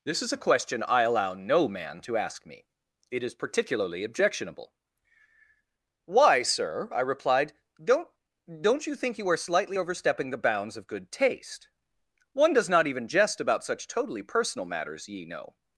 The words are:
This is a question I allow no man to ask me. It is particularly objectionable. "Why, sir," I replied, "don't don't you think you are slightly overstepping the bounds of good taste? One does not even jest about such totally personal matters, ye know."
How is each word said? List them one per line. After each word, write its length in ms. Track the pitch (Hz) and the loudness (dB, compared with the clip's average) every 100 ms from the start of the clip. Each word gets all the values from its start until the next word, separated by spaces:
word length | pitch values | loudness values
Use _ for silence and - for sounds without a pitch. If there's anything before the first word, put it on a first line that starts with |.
This 200 | - 175 | -4 -4
is 100 | 240 | -4
a 140 | 277 - | -2 2
question 340 | 123 - 120 - | 2 2 -4 2
I 160 | 123 | 4
allow 320 | 117 117 95 | 4 2 0
no 320 | 95 95 156 135 | -4 2 2 2
man 340 | 95 78 82 | -2 -8 -10
to 160 | - 113 | -4 -4
ask 260 | 87 - | -4 -8
me. 200 | 78 67 _ _ _ _ _ | -18 -20 _ _ _ _ _
It 120 | 123 | -6
is 120 | 120 | -6
particularly 680 | - 139 - 226 117 92 85 | -6 -4 -4 -2 -2 -2 -4
objectionable. 720 | 107 120 202 - 95 71 58 _ _ _ _ _ _ _ _ _ _ _ _ _ | -8 0 0 0 -10 -12 -18 _ _ _ _ _ _ _ _ _ _ _ _ _
"Why, 360 | - 202 285 135 | 0 6 6 6
sir," 480 | 120 - 90 90 214 | 2 -2 -2 -4 -4
I 100 | - | -2
replied, 520 | 131 139 143 131 147 _ _ _ | -2 -2 2 2 0 _ _ _
"don't 260 | 160 285 339 _ _ _ - 160 | 2 2 0 _ _ _ -18 0
don't 260 | 185 285 311 | 2 2 -2
you 80 | |
think 240 | 285 254 220 | -4 -4 -2
you 100 | 196 | 0
are 80 | 160 | 0
slightly 420 | - 175 - 196 | 2 0 2 -4
overstepping 540 | 175 175 156 139 135 | -2 0 0 0 -4
the 80 | 127 | 0
bounds 380 | 120 104 107 107 | 0 0 -4 -10
of 100 | 95 | -10
good 240 | 104 92 | -10 -10
taste? 580 | - 269 - - - _ _ _ _ _ _ _ | 0 0 0 -12 -18 _ _ _ _ _ _ _
One 200 | 165 - | 2 4
does 160 | 247 180 | 4 4
not 180 | 175 151 | 4 4
even 220 | 127 113 | -2 0
jest 320 | 165 208 - | 2 2 0
about 240 | 139 110 | 0 0
such 240 | - 120 - | 0 -6 -4
totally 340 | 226 247 110 | -6 -4 -8
personal 440 | 101 226 233 - 90 | -4 -2 -2 -6 -6
matters, 420 | 85 76 78 - | -6 -6 -10 -12
ye 160 | 101 | -12
know." 320 | 82 80 - _ _ | -10 -12 -14 _ _